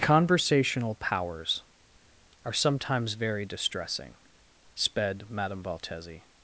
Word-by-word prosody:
"Conversational 150 -8 +5
powers 85 -6 -1 0.8
are - - -6
sometimes 130 -6 +2
very 105 -2 -2
distressing," 60 -9 -3 0.6
sped 100 0 0
Madame 100 -3 -5
Valtesi. 80 -2 -9
105 Hz, 85 wpm, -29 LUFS, 95-130 Hz, 0.8 s, Conversational